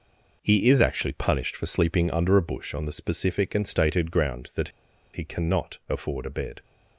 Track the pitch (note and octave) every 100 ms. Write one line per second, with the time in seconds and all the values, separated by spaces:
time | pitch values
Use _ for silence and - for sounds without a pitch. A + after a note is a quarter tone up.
0 | _ _ _ _ - G#2 A2+ C3+ D2 -
1 | - - - C#2+ - - - - E2+ E2+
2 | E2+ E2+ F2 G2 D#2+ B1+ - D2 D2+ -
3 | - E2+ F#2 F#2+ G2 G#2 G#2 - D#2+ F2+
4 | D#2+ F2 C#2+ B1 - - D#2 _ _ _
5 | _ - D#2+ - E2 F2+ - - - C#2+
6 | - C2+ B1+ C#2 B1+ - _ _ _